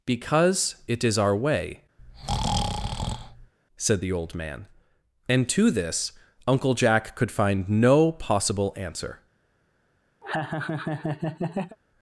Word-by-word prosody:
"Because 165 +10 +2
it 120 0 -2
is 115 -3 +3
our 100 -1 +4
way," 100 - -1 2.0
said 100 -4 +1
the 95 0 -3
old 85 -1 -5
man, 80 -6 -9 0.6
and 125 -1 +3
to 220 +4 +5
this 85 - -1 0.3
Uncle 130 0 +3
Jack 110 -2 +3
could - - -1
find 100 -2 0
no 130 +9 +6
possible 100 -8 0
answer. 85 -4 -9
110 Hz, 95 wpm, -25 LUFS, 95-130 Hz, 2.0 s, no